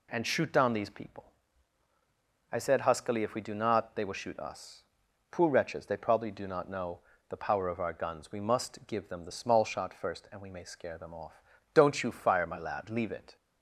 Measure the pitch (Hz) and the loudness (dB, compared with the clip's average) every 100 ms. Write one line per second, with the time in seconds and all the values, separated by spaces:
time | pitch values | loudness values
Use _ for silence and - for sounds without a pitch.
0 | _ 117 113 - 160 151 127 110 104 - | _ -6 -2 -2 2 4 4 2 -4 -10
1 | - - _ _ _ _ _ _ _ _ | -16 -16 _ _ _ _ _ _ _ _
2 | _ _ _ _ _ 120 - 127 120 120 | _ _ _ _ _ -4 2 4 4 2
3 | - 117 104 113 104 104 113 113 - - | 2 -2 -2 -4 -6 -2 4 4 2 -6
4 | 98 95 - - 76 - - - _ _ | -4 -6 -10 -8 -10 -12 -18 -20 _ _
5 | _ _ _ - 165 127 101 - - 101 | _ _ _ 2 6 6 4 -6 -4 -2
6 | - 113 113 98 98 92 85 95 90 87 | 2 2 2 -8 -6 -6 -6 -6 -6 -8
7 | _ _ _ 92 - 104 90 87 87 82 | _ _ _ -10 0 0 0 -2 -4 -4
8 | 85 80 - 104 104 127 - - - 107 | -6 -8 -10 -6 0 0 0 -12 -8 -8
9 | - 90 85 - 120 117 107 - 92 - | -6 -12 -10 -8 4 4 4 -4 -8 -6
10 | 92 85 - 101 98 92 87 - 85 82 | -6 -6 -14 -16 -14 -14 -14 -12 -12 -12
11 | 82 82 78 - _ _ _ - 143 131 | -12 -14 -16 -18 _ _ _ 6 6 4
12 | 123 - 117 92 85 87 80 71 90 113 | -6 0 2 4 2 -4 -6 -8 -4 -4
13 | 107 65 - _ _ _ | -4 -6 -12 _ _ _